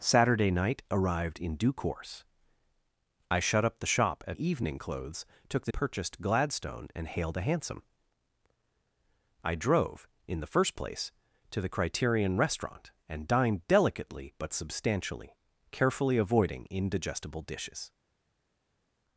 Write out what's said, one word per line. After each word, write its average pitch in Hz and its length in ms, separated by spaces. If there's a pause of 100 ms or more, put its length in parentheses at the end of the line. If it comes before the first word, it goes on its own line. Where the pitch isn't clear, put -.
"Saturday 117 460
night 92 400
arrived 85 500
in 82 160
due 113 160
course. - 520 (1040)
I 90 100
shut 107 240
up - 180
the - 120
shop 104 320
at 90 120
evening 120 460
clothes, 69 440 (260)
took - 180
the 113 80
purchased - 540
Gladstone 104 760
and 80 140
hailed 82 260
a 90 60
hansom. 143 420 (1600)
I 85 120
drove, 117 520 (180)
in 87 140
the 76 140
first 190 240
place, - 340 (400)
to 104 100
the 90 80
Criterion 101 680
Restaurant - 560 (160)
and 78 180
dined 120 400
delicately 95 720
but 78 140
substantially, 82 840 (380)
carefully 131 440
avoiding 95 540
indigestible 85 680
dishes. - 500 (1300)